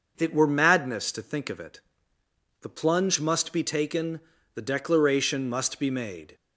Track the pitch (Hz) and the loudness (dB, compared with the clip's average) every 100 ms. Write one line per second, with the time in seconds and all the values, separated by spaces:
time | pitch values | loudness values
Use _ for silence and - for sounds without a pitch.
0 | _ - 165 151 151 143 160 180 127 110 | _ -4 0 4 2 6 6 6 2 -6
1 | - - 107 151 135 90 82 - _ _ | -6 -10 -8 -8 -8 -12 -12 -18 _ _
2 | _ _ _ _ _ _ - - 160 175 | _ _ _ _ _ _ -16 -2 0 2
3 | 190 180 156 165 - 170 156 151 151 165 | 2 0 0 0 -2 -4 -2 -2 -2 -2
4 | 165 160 _ _ _ - 110 139 151 165 | -4 -8 _ _ _ -10 -4 -4 2 4
5 | 147 139 - 139 131 123 127 - 139 127 | 4 4 0 -2 -2 -2 -4 -2 -4 -2
6 | 113 87 76 - _ | -6 -10 -14 -20 _